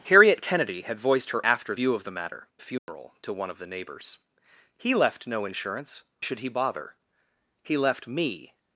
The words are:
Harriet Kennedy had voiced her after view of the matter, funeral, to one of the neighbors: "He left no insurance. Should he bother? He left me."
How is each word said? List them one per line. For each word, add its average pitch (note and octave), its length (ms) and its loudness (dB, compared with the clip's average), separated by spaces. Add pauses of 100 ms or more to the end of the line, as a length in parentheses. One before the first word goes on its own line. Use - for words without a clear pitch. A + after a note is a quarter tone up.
Harriet G3 360 10
Kennedy A2+ 420 -2
had G#2+ 180 -8
voiced C3 320 2
her - 140 -4
after A2+ 320 0
view B2 220 0
of G2 80 -6
the G2 80 -12
matter, F2 380 -10 (100)
funeral, D#2+ 600 -12
to G#2+ 120 -8
one F#2+ 160 -4
of F2 80 -10
the F2+ 100 -12
neighbors: F2+ 520 -12 (580)
"He B3+ 180 -2
left C3 320 2
no A2+ 160 -4
insurance. G2+ 600 -8 (160)
Should A#2 220 -8
he B2+ 80 -6
bother? A#2 480 -4 (680)
He D3+ 140 -2
left C3+ 320 0
me." A#2+ 460 -6 (200)